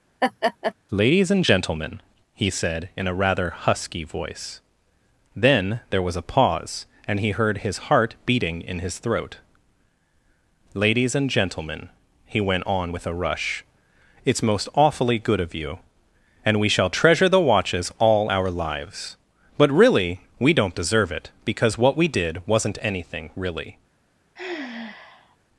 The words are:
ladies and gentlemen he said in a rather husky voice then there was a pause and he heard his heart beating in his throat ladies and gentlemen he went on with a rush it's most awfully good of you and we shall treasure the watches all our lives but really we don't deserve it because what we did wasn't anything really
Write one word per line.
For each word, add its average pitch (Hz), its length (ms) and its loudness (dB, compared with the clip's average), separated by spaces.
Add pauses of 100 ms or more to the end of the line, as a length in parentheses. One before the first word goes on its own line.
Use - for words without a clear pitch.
(920)
ladies 151 380 4
and 190 140 2
gentlemen 82 560 0 (340)
he 98 160 0
said 82 460 -4
in 95 100 -4
a 90 80 -2
rather 92 360 0
husky - 520 -2
voice - 580 -10 (760)
then 110 540 2
there 95 120 0
was 87 140 -2
a 85 120 -8
pause 85 580 0 (200)
and 101 140 -2
he 107 100 0
heard 107 280 0
his - 280 -6
heart 117 300 2 (100)
beating 98 360 0
in 92 180 -6
his 87 180 -6
throat 92 400 -4 (1400)
ladies 110 400 0
and 139 160 -2
gentlemen 87 600 -4 (360)
he - 140 -2
went 95 260 0
on 90 260 -2
with 87 160 -8
a 87 80 -6
rush 85 520 -6 (580)
it's - 180 0
most 107 320 0
awfully 131 440 2
good 104 240 0
of 82 120 -6
you 78 260 -8 (680)
and 107 120 4
we 104 120 2
shall 92 200 2
treasure 170 380 4
the 180 200 4
watches 92 500 2
all 110 320 4
our 95 240 0
lives 78 640 -8 (420)
but 143 140 4
really 135 480 4 (180)
we 147 160 4
don't 101 220 2
deserve 98 360 0
it - 200 -10 (140)
because 107 320 0
what 127 180 4
we 165 140 2
did 87 360 -4
wasn't 107 360 0
anything 87 560 -6
really 85 400 -6 (1800)